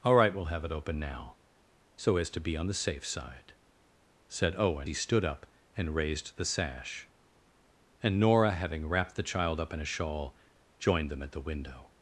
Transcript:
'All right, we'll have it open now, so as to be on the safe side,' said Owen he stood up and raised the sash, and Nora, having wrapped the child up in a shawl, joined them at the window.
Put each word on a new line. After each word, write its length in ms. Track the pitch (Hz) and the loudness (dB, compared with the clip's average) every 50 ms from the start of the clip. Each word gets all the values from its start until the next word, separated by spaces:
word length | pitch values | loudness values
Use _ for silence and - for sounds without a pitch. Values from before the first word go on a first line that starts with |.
| - | 6
'All 120 | 127 127 | 8 8
right, 180 | 120 110 104 92 | 8 8 6 4
we'll 120 | 98 87 | 0 -2
have 200 | 78 82 82 78 | -2 -2 -2 -2
it 60 | 80 | -4
open 260 | 80 78 - - 80 | -4 -4 -4 -4 -4
now, 380 | 76 76 71 69 - 60 - - _ _ _ _ _ _ _ _ _ _ _ _ | -2 -4 -4 -6 -10 -10 -14 -16 _ _ _ _ _ _ _ _ _ _ _ _
so 220 | - - 117 95 | 0 2 2 4
as 140 | 87 85 - | 4 2 0
to 80 | - 85 | -4 -6
be 180 | 78 82 80 | -4 -4 -2
on 80 | 78 85 | -2 -2
the 80 | 95 98 | -2 -2
safe 320 | - - - 78 67 - | -2 -2 -2 -4 -4 -8
side,' 480 | - - - 64 64 64 - - - - _ _ _ _ _ _ _ _ _ _ _ _ _ _ | -8 -8 -8 -8 -10 -14 -18 -20 -20 -20 _ _ _ _ _ _ _ _ _ _ _ _ _ _
said 280 | _ - - 98 85 87 | _ -2 0 0 2 2
Owen 320 | - 107 92 78 71 71 | 2 2 2 2 0 -4
he 80 | 78 73 | -6 -6
stood 320 | - - - 120 110 92 | -6 -2 2 2 2 2
up 200 | 78 71 - - _ _ _ _ _ _ | 2 -4 -6 -12 _ _ _ _ _ _
and 200 | - 90 80 78 | -4 -4 0 0
raised 420 | 80 78 76 78 73 - - - | 0 0 0 -2 -4 -6 -10 -8
the 80 | - 90 | -6 -4
sash, 640 | - - - 87 73 64 62 - - - - - - _ _ _ _ _ _ _ _ _ _ _ _ _ _ _ _ _ _ | -2 -2 -2 -2 -4 -4 -10 -12 -12 -12 -12 -14 -18 _ _ _ _ _ _ _ _ _ _ _ _ _ _ _ _ _ _
and 160 | - 110 95 98 | 0 2 4 6
Nora, 320 | 107 110 113 113 110 107 | 6 6 8 6 6 4
having 360 | 92 82 92 82 80 80 78 | 2 -2 -4 -4 -4 -6 -2
wrapped 300 | 78 87 92 92 - - | 0 2 0 0 0 -4
the 120 | - - - | -6 -6 -4
child 300 | - 92 87 82 80 78 | -2 -2 0 0 0 -2
up 140 | 80 - - | -4 -4 -6
in 80 | 78 | -6
a 40 | 76 | -6
shawl, 520 | - - - 85 78 76 76 71 67 - _ _ _ _ _ _ _ _ _ | -6 -4 -4 -4 -4 -2 -4 -6 -8 -10 _ _ _ _ _ _ _ _ _
joined 320 | - 104 90 82 76 71 | 2 2 2 2 0 -2
them 120 | 73 67 67 | -4 -8 -8
at 100 | 69 - | -8 -10
the 80 | 78 | -8
window. 500 | 67 78 78 73 67 - - - - - _ _ | -6 -6 -6 -6 -8 -10 -14 -18 -20 -20 _ _